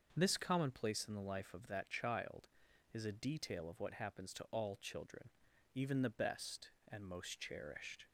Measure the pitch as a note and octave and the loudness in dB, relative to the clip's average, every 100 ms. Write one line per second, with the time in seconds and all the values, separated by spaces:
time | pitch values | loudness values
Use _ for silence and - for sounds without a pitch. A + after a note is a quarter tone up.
0 | _ - F#3+ - - F3+ C#3+ - A2 G#2+ | _ 4 6 4 6 6 6 4 2 2
1 | - G#2 G2 G2 G2 F2+ A2+ G2 - - | 0 -2 0 -2 -4 -10 -2 -2 0 0
2 | A#2+ A2 - - - - - - _ A#2 | 2 0 -2 -8 -14 -20 -20 -20 _ -2
3 | A2 G#2 C3 D#3 - F#2 E2 - G2+ - | -2 0 -2 -2 -2 -2 -2 -2 -4 0
4 | G#2+ - F#2+ - - A2+ G#2 G2 - - | -4 -4 -8 -8 -2 0 0 -2 -4 -6
5 | E2 - - _ - - _ C3 C3+ C3+ | -6 -12 -14 _ -20 -20 _ -2 2 4
6 | B2+ - - - - - - - - A2 | 4 4 0 0 -6 -8 -12 -20 -12 -10
7 | G2 F2+ - - - - D2 - - - | -6 -6 -6 -6 -4 -4 -6 -6 -8 -10
8 | - | -12